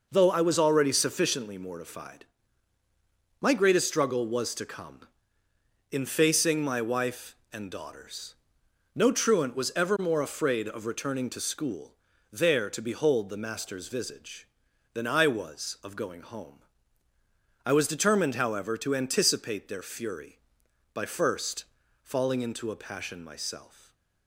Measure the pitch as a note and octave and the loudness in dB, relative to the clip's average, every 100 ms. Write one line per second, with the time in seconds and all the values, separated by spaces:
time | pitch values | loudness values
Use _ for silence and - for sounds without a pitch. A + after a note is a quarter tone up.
0 | _ F#3 F#3 E3+ E3+ D#3+ D#3 D3+ D3 - | _ 6 6 6 2 4 6 6 4 4
1 | C3 - E3 C#3+ G#2+ F#2+ F#2 E2+ E2 - | 0 2 0 0 -6 -10 -10 -10 -12 -14
2 | D2 C#2+ - _ _ _ _ _ _ _ | -14 -18 -20 _ _ _ _ _ _ _
3 | _ _ _ _ G#3 A#3+ G3 F#3 - D#3 | _ _ _ _ 2 6 6 6 4 2
4 | C3+ B2 A2+ A#2+ A2 - G#2+ - E2 C2+ | 2 2 0 -2 -2 -6 -10 -10 -14 -18
5 | - _ _ _ _ _ _ _ _ C#3 | -20 _ _ _ _ _ _ _ _ -6
6 | C3 - D#3+ D#3 E3+ D#3 D3 B2 A2+ B2 | -2 4 6 6 4 2 0 -2 0 0
7 | B2 A#2+ - _ _ A2 G2 F#2+ D2 C#2+ | 0 -4 -18 _ _ -12 -10 -10 -12 -16
8 | - - - _ _ _ _ _ _ C#3+ | -14 -14 -14 _ _ _ _ _ _ 2
9 | A#3 - - G3+ C3 B2 B2 - F3 G3+ | 2 4 4 4 2 -2 -2 0 0 2
10 | F3+ D#3+ C3+ - D3 A#2+ G#2+ A#2 A2 A2 | 2 0 0 0 2 2 -2 -6 -6 -4
11 | C#3+ C3 B2 - - - D3+ F2 C2+ _ | -4 -4 -4 -4 -6 -4 -4 -4 -10 _
12 | _ _ _ G#2+ E3+ C3+ G2+ - A2+ G#2 | _ _ _ 0 2 4 0 -6 -6 0
13 | D3+ B2 G2 G2+ A2 G#2+ - F#2+ F2 B2 | 2 2 0 -8 -6 -8 -8 -10 -6 -6
14 | G#2 C#2 - - - _ _ _ _ A#2 | -8 -12 -16 -18 -20 _ _ _ _ -8
15 | A#2 D3 D#3 A2 E2 D2 - - G2 G2 | 0 4 4 2 -6 -10 -10 -10 -12 -8
16 | G2+ E2+ D#2+ A2+ D2+ C#2+ _ _ _ _ | -8 -8 -14 -14 -14 -18 _ _ _ _
17 | _ _ _ _ _ _ A#2+ D3 C#3+ D3+ | _ _ _ _ _ _ 2 4 2 0
18 | G3+ G#3+ D3+ B2 B2 G#2 F#2+ A2+ C#3 C3+ | 2 4 2 0 -2 -2 -4 -4 -2 -2
19 | C3 - - C3+ - G2+ - G2 - - | 0 2 2 0 -4 -8 -6 -10 -10 -8
20 | A2 E2+ C#2+ _ _ _ _ _ _ A2 | -6 -6 -12 _ _ _ _ _ _ -6
21 | G#2 - D3+ F#2+ - - - _ _ _ | -6 0 0 2 -6 -8 -14 _ _ _
22 | _ C3 C3 B2+ A#2+ A2+ A2+ G2 - G2 | _ -2 0 0 -2 -4 -6 -6 -10 -10
23 | - F2+ D#2+ D2 - D2+ C#2+ _ _ _ | -10 -12 -14 -8 -8 -8 -16 _ _ _
24 | _ _ | _ _